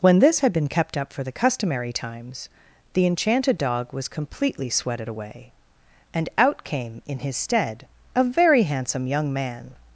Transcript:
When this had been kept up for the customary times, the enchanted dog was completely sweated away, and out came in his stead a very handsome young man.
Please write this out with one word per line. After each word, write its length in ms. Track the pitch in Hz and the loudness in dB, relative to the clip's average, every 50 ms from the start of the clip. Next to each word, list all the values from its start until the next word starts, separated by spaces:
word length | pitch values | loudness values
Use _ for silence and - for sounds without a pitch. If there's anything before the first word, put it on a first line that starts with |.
When 160 | - 185 180 | 6 6 8
this 220 | 185 233 311 320 - | 8 6 6 6 4
had 120 | - 240 | 0 0
been 160 | 175 160 151 | 2 0 -2
kept 300 | 139 - 170 160 - - | 0 0 -2 -2 0 -4
up 160 | 147 139 - - | -8 -8 -6 -8
for 100 | - 131 | -8 -8
the 80 | 131 | -8
customary 600 | - - 233 254 - - - 175 139 123 120 120 120 | -4 0 0 0 0 0 -2 -2 -2 -2 -4 -4 -6
times, 560 | - - 117 117 117 117 123 131 - - - _ _ _ _ _ _ _ _ _ | -6 -8 -8 -10 -12 -14 -14 -14 -16 -16 -18 _ _ _ _ _ _ _ _ _
the 120 | 190 180 | 2 2
enchanted 520 | 180 175 - - 214 233 262 254 269 240 | 2 2 0 0 0 2 2 2 0 0
dog 360 | 160 147 127 120 120 123 - - | 0 0 -2 0 -2 -4 -4 -6
was 140 | 135 131 | -8 -8
completely 640 | - - - 151 - - - 277 277 - - 135 123 | -6 -6 -8 -8 -8 -4 -2 -2 -2 -2 -4 -6 -4
sweated 380 | - - - 123 120 117 113 | -4 -4 -4 -4 -6 -4 -6
away, 460 | 117 110 110 107 107 110 123 117 - _ _ _ _ _ _ _ _ _ _ _ _ | -8 -8 -8 -10 -12 -14 -18 -20 -20 _ _ _ _ _ _ _ _ _ _ _ _
and 160 | - 165 165 - _ - | -4 -4 -4 -2 _ 4
out 240 | 233 277 - - _ | 4 4 2 -2 _
came 400 | - 156 135 120 117 113 113 _ | -6 -6 -6 -6 -8 -12 -14 _
in 140 | - 139 127 | -10 -8 -6
his 180 | - 139 127 | -6 -6 -6
stead 480 | - - - 240 226 156 117 110 - - _ _ _ _ _ _ | -6 -4 -2 -2 -2 0 -2 -6 -10 -16 _ _ _ _ _ _
a 80 | 240 254 | 0 0
very 400 | 247 254 339 349 339 294 254 202 | 2 4 4 6 6 6 4 4
handsome 420 | 147 147 131 127 - - 131 127 | 2 0 -2 -2 -4 -4 -4 -2
young 260 | 127 139 147 151 143 | -2 0 0 0 -2
man. 440 | 135 135 135 127 120 120 123 127 123 - - - _ | -2 -2 -4 -6 -8 -10 -14 -18 -20 -20 -20 -20 _